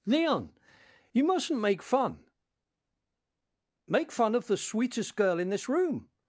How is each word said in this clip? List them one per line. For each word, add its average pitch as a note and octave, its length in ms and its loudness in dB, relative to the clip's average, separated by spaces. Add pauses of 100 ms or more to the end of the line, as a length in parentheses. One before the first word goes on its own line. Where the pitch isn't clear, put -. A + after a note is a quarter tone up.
"Leon, B3+ 500 0 (540)
you C4 140 4
mustn't E4+ 340 0
make G3+ 240 0
fun." A3 460 -2 (1600)
"Make C#4 280 -2
fun A3 200 2
of A#3 140 -2
the G3+ 80 2
sweetest A#3 640 -4
girl F#3 200 2
in F3 120 -2
this G3 180 -4
room!" D4+ 420 -2 (180)